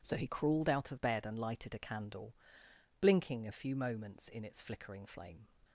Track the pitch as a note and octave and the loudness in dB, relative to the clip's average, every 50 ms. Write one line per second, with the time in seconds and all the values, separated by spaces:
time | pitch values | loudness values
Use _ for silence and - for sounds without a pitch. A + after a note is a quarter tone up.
0 | - - - A#2 B2+ - - - - D3+ D#3 D#3 D#3 D#3 C#3 C#3 - - C#3 B2 | 2 0 0 0 0 -4 -2 0 2 4 4 4 4 4 2 2 0 -4 -6 0
1 | - A#2+ A2+ G#2+ - G#2+ A2 A2+ A2+ A2+ A#2 - - A2+ - G#2+ - - A2 G#2+ | 2 2 2 2 0 -4 -4 -2 -2 -4 -4 -6 -6 -8 -8 -8 -6 -6 -6 -6
2 | G#2 G#2 G2+ F#2+ G#2+ A2 - _ - - - - - - - - _ _ _ _ | -6 -8 -8 -10 -12 -12 -14 _ -20 -20 -20 -20 -20 -20 -20 -20 _ _ _ _
3 | - G3 G3 F#3 - - C3 A#2 A2 G#2+ - - - C3+ C3+ C3+ C3 B2 A#2 A2 | 8 8 8 8 4 0 -4 -4 -4 -6 -8 -4 -2 -2 0 0 0 0 -2 -2
4 | G#2+ G2+ F#2+ - - - - A2+ G#2+ G#2 - - - - A2 - - - G2 G2 | -6 -8 -6 -6 -6 -4 -4 -6 -8 -4 -4 -4 -4 -4 -8 -8 -8 -12 -10 -12
5 | G2 - - F2+ F2 F2+ E2+ G#2 G#2+ - _ _ - _ | -12 -12 -12 -12 -12 -12 -14 -16 -18 -20 _ _ -20 _